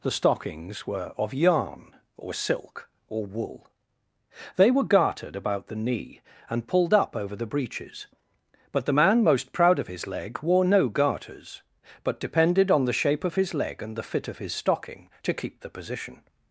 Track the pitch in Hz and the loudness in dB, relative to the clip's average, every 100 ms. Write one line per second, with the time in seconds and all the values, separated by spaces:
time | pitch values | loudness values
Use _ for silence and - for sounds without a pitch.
0 | 135 - 165 123 98 78 87 104 - 98 | -4 2 2 2 -4 -8 -10 -10 -6 -6
1 | 87 - 110 131 175 156 90 67 - _ | -6 -4 -4 2 4 4 0 -8 -18 _
2 | _ - 92 - - 151 - - - _ | _ -14 -8 -6 -2 -4 -4 -18 -18 _
3 | _ 110 101 104 92 67 _ _ _ _ | _ -6 -6 -6 -8 -10 _ _ _ _
4 | _ _ _ - - - 208 262 190 196 | _ _ _ -18 -10 4 6 6 4 4
5 | 139 - 78 90 104 101 - 107 113 117 | 4 -2 -8 -4 -2 -2 -4 -4 -2 -2
6 | 64 - _ - - 117 - 185 170 202 | -6 -16 _ -20 -6 -6 0 0 4 2
7 | - 117 101 101 110 143 127 - - - | 2 -4 -6 -6 -4 -4 -4 -8 -12 -16
8 | - _ _ _ _ _ _ 139 135 139 | -18 _ _ _ _ _ _ -2 2 4
9 | 170 233 196 131 - - 175 170 - 90 | 4 6 4 4 0 2 4 4 -2 -6
10 | - 92 90 123 156 180 180 196 131 120 | -6 -6 -6 -6 0 2 4 4 4 2
11 | 143 85 - - - - _ _ - - | 0 0 -8 -16 -16 -20 _ _ -20 -6
12 | - 127 123 165 165 180 190 151 127 120 | -4 -4 -2 2 4 4 4 4 2 2
13 | 143 147 180 190 185 156 95 - 107 110 | 0 0 0 0 -2 -2 -4 -4 -8 -8
14 | - 147 - 98 95 - - 170 - - | -4 -4 -4 -8 -8 -2 0 0 -4 -16
15 | - _ - - - _ - - 92 123 | -20 _ -6 -4 -8 _ -14 -12 -8 -8
16 | - - _ _ _ | -8 -16 _ _ _